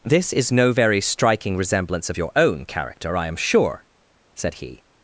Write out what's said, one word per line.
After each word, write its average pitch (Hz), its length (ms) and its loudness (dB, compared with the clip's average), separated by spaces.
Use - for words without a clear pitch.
"This 160 300 2
is 135 180 0
no 123 220 4
very 110 260 4
striking 107 560 0
resemblance 92 540 -2
of 85 80 -6
your 85 180 -4
own 117 300 2
character, 82 520 -6
I 85 120 -2
am 82 80 -8
sure," - 480 0
said - 220 -6
he. 64 280 -16